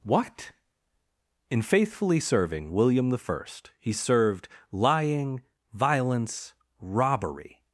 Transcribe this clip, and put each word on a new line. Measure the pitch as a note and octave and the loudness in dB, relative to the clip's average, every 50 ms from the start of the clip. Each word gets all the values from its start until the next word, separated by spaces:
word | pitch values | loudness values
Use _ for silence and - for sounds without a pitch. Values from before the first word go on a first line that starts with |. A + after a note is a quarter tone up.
| _ | _
What? | G2+ B2+ G3+ B3 - _ - - - - _ _ _ _ _ _ _ _ _ _ _ _ _ _ _ _ _ _ _ | 2 2 2 2 -2 _ -18 -18 -18 -20 _ _ _ _ _ _ _ _ _ _ _ _ _ _ _ _ _ _ _
In | C3 A2+ | -2 -2
faithfully | G#2+ - F#3 G3+ G#3+ G#3+ - - G#3+ F#3 E3+ | 2 2 4 4 4 2 -2 -4 0 2 2
serving | D#3+ - - C3 G#2 F2+ D#2+ D#2 D#2 D#2 D#2 | 0 2 2 2 2 2 0 -2 -8 -6 -4
William | E2+ G2+ A#2 B2+ B2 B2+ B2+ B2+ | 2 2 4 4 4 4 2 0
the | B2+ | -2
First, | A#2 - - E2+ - - - - - _ - _ | -2 -2 -6 -6 -6 -6 -12 -18 -20 _ -20 _
he | _ _ A2+ | _ _ -6
served | G#2+ - - - B2+ A#2 A2+ G#2+ G2 F2+ - - - - _ _ | -6 -4 0 2 4 4 4 2 0 -2 -10 -20 -20 -20 _ _
lying, | - F#2+ A2 C3+ D#3 D#3+ D#3 D3+ D3 C#3+ C#3+ C#3 C3 B2+ _ _ _ _ _ _ - | -2 2 2 2 2 2 0 -2 -2 -2 -2 -4 -6 -8 _ _ _ _ _ _ -4
violence, | G2+ B2+ C#3 D3+ C3+ B2+ B2+ B2+ A#2+ A2+ A2+ - - - - _ _ _ _ _ _ | -2 0 2 2 2 0 0 0 0 -2 -4 -6 -12 -14 -16 _ _ _ _ _ _
robbery. | - F2+ G2 A2+ C3 C3+ C#3 A2+ F#2 D#2+ C#2+ C#2+ - - - _ _ _ | -10 -4 0 0 2 2 2 0 -2 -6 -6 -8 -14 -18 -20 _ _ _